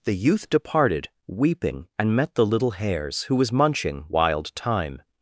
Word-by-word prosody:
The 105 - -1
youth 180 - +1
departed, 155 -3 +1 0.2
weeping, 130 - -1
and 110 +1 +2
met 140 +6 0
the 115 - +5
little 115 +4 +1
hares, 90 -8 -4
who 135 - -1
was 130 -2 +2
munching 130 - +1
wild 80 -2 +1
thyme. 95 - -3
110 Hz, 160 wpm, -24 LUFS, 80-135 Hz, 0.2 s, the